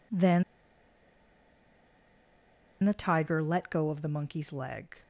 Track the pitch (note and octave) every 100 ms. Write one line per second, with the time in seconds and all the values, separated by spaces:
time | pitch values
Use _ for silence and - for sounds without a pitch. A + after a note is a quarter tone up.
0 | _ F#3+ F#3 F3 F#3 _ _ _ _ _
1 | _ _ _ _ _ _ _ _ _ _
2 | _ _ _ _ _ _ _ _ G3 G#3
3 | F#3+ E3 D#3 D#3+ D#3 F3 - E3 D#3 D3
4 | D3+ D3 D3 E3 C#3+ C#3+ B2+ A2 - -